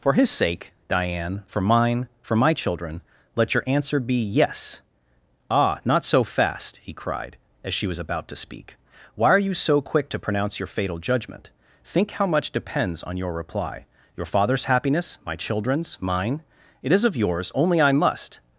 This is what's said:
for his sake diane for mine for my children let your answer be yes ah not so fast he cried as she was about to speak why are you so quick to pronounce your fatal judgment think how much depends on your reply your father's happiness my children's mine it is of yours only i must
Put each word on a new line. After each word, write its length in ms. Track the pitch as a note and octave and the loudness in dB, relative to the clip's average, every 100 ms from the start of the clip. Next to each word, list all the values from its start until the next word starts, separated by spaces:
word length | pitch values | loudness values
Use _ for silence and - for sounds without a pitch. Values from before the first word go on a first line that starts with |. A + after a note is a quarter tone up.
for 120 | C#3 | 2
his 180 | D3 G3+ | 4 4
sake 420 | - F2 F2 - _ _ | 4 2 0 -10 _ _
diane 560 | F#2 F2+ F2 E2+ G2 | -2 0 -4 -4 -6
for 160 | - G#2 | -4 -2
mine 460 | G2 A#2 A#2+ A#2+ B2 _ | 2 4 4 0 -4 _
for 140 | - | -2
my 200 | A2+ C#3 | 2 2
children 460 | D#3+ - E2+ E2 D#2+ _ _ _ | 2 -2 -4 -6 -10 _ _ _
let 180 | - A2+ | -2 2
your 100 | B2 - | 0 0
answer 320 | C#3 C#3+ C#3+ | -2 0 -2
be 220 | A#2+ B2 | 0 -2
yes 600 | G#2+ A2+ C#3+ - - - _ _ _ _ _ _ _ | 0 2 2 0 -4 -6 _ _ _ _ _ _ _
ah 280 | B2 B2 D2 | 2 2 0
not 180 | B2+ D#3 | 0 0
so 200 | - C#3 | 4 2
fast 560 | A2+ - G2+ - - - | 2 0 0 0 -8 -8
he 100 | - | -14
cried 460 | - - C#2+ A#1 - _ _ | -10 -6 -6 -8 -14 _ _
as 80 | - | -4
she 140 | - | -2
was 140 | B2+ E2+ | -2 -4
about 280 | E2+ E2 - | -4 -6 -6
to 60 | |
speak 420 | - - A1+ - - _ - - | -8 -8 -12 -18 -20 _ -20 -20
why 160 | - A#2 | 2 4
are 160 | F#3+ | 4
you 80 | G3 | 2
so 260 | F3+ - D3 | 0 4 2
quick 300 | - D3+ C#3 | 2 -2 -2
to 160 | G#2 - | -6 -2
pronounce 320 | G2+ G2+ - | 0 0 -4
your 100 | F#2 | -6
fatal 320 | - G2 E2+ | -4 -4 -4
judgment 500 | F2 B2 - - - _ _ _ | -2 -2 -2 -14 -20 _ _ _
think 280 | - - G#3 | -4 0 0
how 140 | - G3 | -2 0
much 280 | D3+ - | 0 0
depends 500 | A2+ - D3 G#2 E2 | -6 -4 -2 -2 -4
on 140 | - F#2 | -6 -4
your 160 | F#2 | -4
reply 520 | E2 D#2+ G#2 E2 A1 - _ _ - | -4 -6 -6 -6 -8 -16 _ _ -10
your 100 | F2 | 0
father's 400 | G2+ G#2 B2+ - | 2 2 2 2
happiness 520 | B2+ C#3 D3+ - - - | 2 2 0 -2 -8 -10
my 100 | E2 | -8
children's 640 | - G#2+ A2 C#3+ E3 - | -2 -2 0 -2 -4 -6
mine 440 | F#2 F2+ G2 D3+ _ _ _ _ | -2 0 -2 -4 _ _ _ _
it 120 | B2+ | 0
is 100 | F#3+ | 2
of 140 | A3+ C#3+ | 2 2
yours 340 | G2 F2 F#2 | 0 0 -2
only 280 | B2+ F3 E3+ | 0 2 4
i 100 | C#3+ | 4
must 480 | C#3 F3 - - - _ | 4 2 -2 -10 -14 _